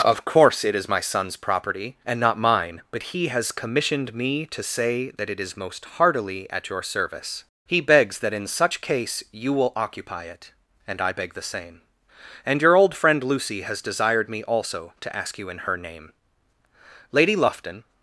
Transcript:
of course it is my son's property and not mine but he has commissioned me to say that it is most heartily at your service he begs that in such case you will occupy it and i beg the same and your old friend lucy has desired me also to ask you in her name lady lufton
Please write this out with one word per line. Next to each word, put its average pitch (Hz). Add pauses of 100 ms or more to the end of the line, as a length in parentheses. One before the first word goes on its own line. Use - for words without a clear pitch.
of 110
course 151
it 107
is 98
my 95
son's 95
property 98
and 120
not 117
mine 95
but -
he 175
has 123
commissioned 127
me 135
to -
say 123
that 104
it 98
is 95
most 95
heartily 107
at -
your 95
service - (240)
he 180
begs 139
that 107
in 101
such -
case 123 (100)
you 120
will 131
occupy 101
it 85 (340)
and 95
i 95
beg 92
the 92
same 85 (600)
and 143
your 170
old 190
friend 151
lucy 127
has 101
desired 110
me 110
also 101
to -
ask 98
you 98
in 87
her 92
name 82 (1000)
lady 170
lufton 113 (200)